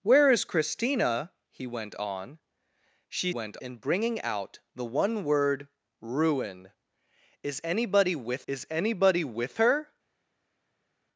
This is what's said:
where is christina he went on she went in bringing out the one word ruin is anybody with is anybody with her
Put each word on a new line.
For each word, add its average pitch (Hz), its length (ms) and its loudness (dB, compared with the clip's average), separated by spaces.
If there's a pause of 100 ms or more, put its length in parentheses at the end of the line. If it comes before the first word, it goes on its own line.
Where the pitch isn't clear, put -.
where 277 280 8
is - 140 2
christina 165 840 0 (180)
he - 180 -10
went 113 280 -8
on 101 440 -6 (680)
she - 260 -4
went 113 320 -6
in 127 160 -10
bringing 202 440 -2
out 104 380 -4 (160)
the 123 100 -6
one 180 380 -2
word 143 440 0 (340)
ruin 117 720 -2 (720)
is 143 200 -6
anybody 185 520 2
with 123 320 -4
is 139 240 -6
anybody 180 540 2
with 120 340 -4
her 262 360 2 (1200)